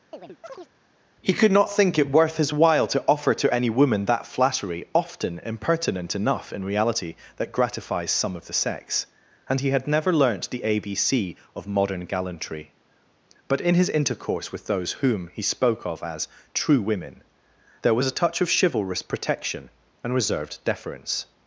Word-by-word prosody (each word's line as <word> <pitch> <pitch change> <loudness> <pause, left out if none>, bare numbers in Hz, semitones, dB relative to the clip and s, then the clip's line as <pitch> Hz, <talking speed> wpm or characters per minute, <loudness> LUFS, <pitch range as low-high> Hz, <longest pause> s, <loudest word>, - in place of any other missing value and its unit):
He - - +2
could 220 -2 +5
not 200 +1 +5
think 195 -5 +3
it 140 -1 +3
worth 160 +2 +5
his 150 -2 +1
while 160 +1 +5
to 135 - 0
offer 150 0 +4
to 140 - +1
any 120 0 +2
woman 115 -4 +3
that 120 +2 0
flattery 115 -10 0
often 85 - -1
impertinent 115 - -2
enough - - -1
in 95 - -6
reality 105 -3 0 0.2
that - - -5
gratifies - - -1
some 95 - +1
of 85 - -13
the - - -14
sex, - - -1 0.4
and 130 0 +1
he 140 - 0
had 135 0 0
never 155 +4 +2
learnt 125 - +2
the 125 - -6
A 105 -1 +1
B 100 -1 -7
C 100 - +1 0.2
of - - -10
modern 100 -2 -1
gallantry; 85 -5 -6 0.7
but 135 - 0
in 175 0 +3
his 180 +1 +4
intercourse 150 -4 -2
with - - -10
those 95 -4 -2
whom 110 -11 0
he - - -9
spoke - - +1
of - - -6
as - - -4 0.3
"true 145 -5 +3
women" 105 -2 -4 0.6
there - - +4
was 125 +4 +2
a 130 - -1
touch 170 0 +1
of 175 - +2
chivalrous 100 - +2
protection - - -4 0.3
and 125 +1 -3
reserved 100 -11 -2
deference. - - -3
125 Hz, 170 wpm, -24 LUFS, 100-150 Hz, 0.7 s, could